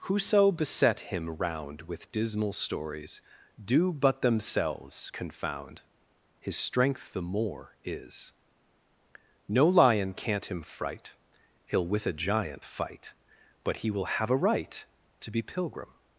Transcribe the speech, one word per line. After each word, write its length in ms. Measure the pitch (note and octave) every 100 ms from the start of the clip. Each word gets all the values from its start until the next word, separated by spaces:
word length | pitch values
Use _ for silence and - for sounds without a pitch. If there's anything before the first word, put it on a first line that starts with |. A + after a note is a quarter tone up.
"Whoso 460 | - G3+ - G#3 G3+
beset 480 | E3 D3+ - B2+ G#2 -
him 180 | F2 E2
round 540 | D#2+ F2 D#2+ C#2+ D2+
With 280 | D#2+ E2+ -
dismal 420 | G#2+ A2+ G#2+ G#2
stories, 680 | G2 - E2+ D#2 D2+ D2 - _ - - -
Do 300 | G2 C3 F#3
but 280 | D3+ C3+ -
themselves 880 | B2 A2+ - G#2 D#2+ D2 C#2 - -
confound 720 | - E2+ - D#2+ C#2+ C#2+ C#2+ _ _ _ _ _ _
His 180 | - -
strength 540 | - B2+ C3 C3+ -
the 80 | F#2+
more 560 | F2 G2 A2 C#2 C2+ _
is. 480 | - D#2 B1 - - _ _ _ _ _ _ _ _ - _ _ -
No 200 | A2 D#3
lion 460 | F#3 C3 A2 F#2+
can't 320 | F#2 - G#2
him 180 | - F2+
fright; 520 | D2+ - D2 D#2+ - _ _ _ _ _
He'll 200 | _ G2
with 220 | F2 G#2 G2
a 60 |
giant 520 | D#2 F2+ A2 E2+ C#2+
fight, 520 | - - D2+ - - _ _ _ _ _
But 140 | - -
he 120 | A2
will 160 | G2+ F#2
have 240 | - A2
a 60 | C3+
right 500 | F#3 D#3 D#2+ - - _ _ _
To 100 | -
be 100 | A2+
pilgrim. 540 | A2+ F3+ E3+ E2+ - _ _